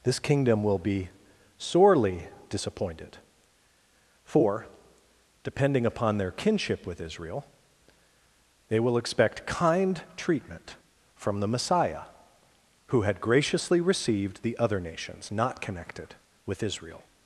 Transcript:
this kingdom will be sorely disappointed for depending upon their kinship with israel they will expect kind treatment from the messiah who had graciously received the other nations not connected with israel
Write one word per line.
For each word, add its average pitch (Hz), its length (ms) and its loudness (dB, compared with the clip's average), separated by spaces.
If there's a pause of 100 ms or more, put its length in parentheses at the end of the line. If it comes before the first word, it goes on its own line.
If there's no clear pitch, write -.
this - 160 0
kingdom 123 440 4
will 101 160 2
be 95 300 -2 (480)
sorely 131 680 4 (220)
disappointed - 680 -8 (1040)
for 110 440 2 (760)
depending 135 420 0
upon 110 320 0
their 95 140 -2
kinship 196 540 -2
with 87 140 -10
israel 85 460 -10 (1200)
they 110 100 2
will 120 180 2
expect - 480 2
kind 180 560 0 (140)
treatment - 600 -4 (400)
from 101 240 -2
the 101 80 -2
messiah 120 560 0 (840)
who 123 140 2
had 101 200 0
graciously 147 580 2
received 110 640 0
the 117 160 -4
other 107 220 0
nations - 520 -10
not 117 300 -2
connected 85 540 -10 (300)
with 101 180 -6
israel 85 400 -8 (220)